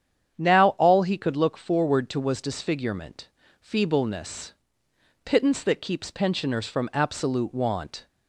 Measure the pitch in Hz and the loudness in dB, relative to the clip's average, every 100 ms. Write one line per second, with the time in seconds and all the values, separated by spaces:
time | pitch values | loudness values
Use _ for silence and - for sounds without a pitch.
0 | _ _ _ - 170 185 196 - 165 190 | _ _ _ -4 4 6 6 6 6 6
1 | 185 196 165 143 160 - - 170 160 135 | 4 -2 -2 0 0 -2 -2 0 4 2
2 | 127 143 135 131 139 - - 147 123 98 | 0 -4 -2 -4 -6 -6 -6 -4 -4 -6
3 | 82 - - _ _ _ _ 214 196 151 | -10 -18 -20 _ _ _ _ -2 2 2
4 | 120 95 - - - _ _ _ _ _ | 0 -6 -10 -14 -16 _ _ _ _ _
5 | _ _ - 262 277 269 - 151 - 175 | _ _ 0 2 2 0 -2 -4 -4 -6
6 | - - 196 180 139 117 110 139 123 143 | -8 -4 -2 -2 -2 -4 -4 -4 -4 -2
7 | 147 - 139 127 120 127 120 98 76 - | -4 -2 -2 -2 -4 -2 -2 -4 -8 -16
8 | _ _ | _ _